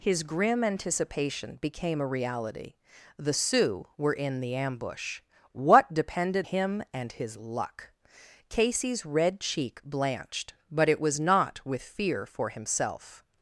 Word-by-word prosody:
His 185 Hz, -5 st, +2 dB
grim 205 Hz, +10 st, +1 dB
anticipation 165 Hz, -8 st, -2 dB
became 155 Hz, 0 st, -3 dB
a 140 Hz, -, 0 dB
reality. 125 Hz, -4 st, -4 dB, 0.4 s
The 150 Hz, 0 st, -1 dB
Sioux 245 Hz, -, +3 dB
were 150 Hz, 0 st, +2 dB
in 135 Hz, -2 st, -3 dB
the 125 Hz, 0 st, -4 dB
ambush. 135 Hz, -2 st, -5 dB, 0.3 s
What 165 Hz, -, +8 dB
depended 180 Hz, +4 st, 0 dB
him 190 Hz, +3 st, -1 dB
and 125 Hz, -3 st, -6 dB
his 110 Hz, -1 st, -8 dB
luck! 115 Hz, +1 st, -7 dB, 0.6 s
Casey's 235 Hz, -, +1 dB
red 165 Hz, +6 st, +2 dB
cheek 145 Hz, -9 st, -3 dB
blanched, 140 Hz, -4 st, -3 dB, 0.2 s
but 155 Hz, 0 st, +5 dB
it 150 Hz, -, +2 dB
was 150 Hz, -1 st, +2 dB
not 185 Hz, +2 st, +3 dB
with 130 Hz, -2 st, -4 dB
fear 200 Hz, +5 st, -3 dB
for -, -, -4 dB
himself. 110 Hz, -5 st, -3 dB
155 Hz, 135 wpm, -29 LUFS, 130-190 Hz, 0.6 s, What